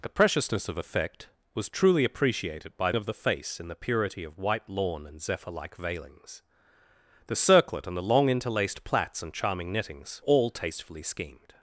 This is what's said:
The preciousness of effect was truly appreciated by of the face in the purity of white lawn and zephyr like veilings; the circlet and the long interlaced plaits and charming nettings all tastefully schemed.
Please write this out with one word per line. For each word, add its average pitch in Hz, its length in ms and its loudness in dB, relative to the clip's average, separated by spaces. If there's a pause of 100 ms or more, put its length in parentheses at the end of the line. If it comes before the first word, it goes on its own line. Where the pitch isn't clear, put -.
The - 80 -8
preciousness 160 580 2
of 82 120 -4
effect - 500 -4 (240)
was 107 160 -6
truly 180 340 4
appreciated 104 720 -2
by 92 200 2
of 104 120 -2
the 107 80 -4
face - 440 -4
in 85 100 -10
the 82 60 -8
purity 107 480 -2
of 78 140 -10
white 104 320 -2
lawn 90 380 -2
and 76 140 -16
zephyr 90 300 -6
like 78 260 -10
veilings; 85 680 -8 (840)
the 117 80 -2
circlet - 520 6
and 90 100 -4
the 90 60 -2
long 131 260 4
interlaced 117 560 -2
plaits - 380 -2
and 80 100 -10
charming 90 400 -4
nettings 78 480 -8
all 127 320 4
tastefully 80 520 -8
schemed. - 600 -12